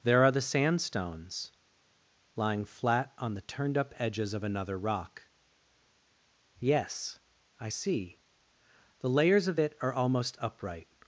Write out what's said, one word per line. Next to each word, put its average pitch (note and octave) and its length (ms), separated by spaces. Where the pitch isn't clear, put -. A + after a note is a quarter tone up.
There B2 200
are C3+ 80
the C3+ 100
sandstones, G#2 1080
lying G#2+ 280
flat B2 540
on A2+ 160
the G2 80
turned C#3 340
up C#3 220
edges G#2+ 360
of G#2 100
another G2 340
rock. G2 460
Yes; B2+ 580
I A2 100
see. A2 500
The C3 100
layers E3+ 380
of D#3+ 140
it D3+ 240
are C3 100
almost B2+ 480
upright. F2+ 480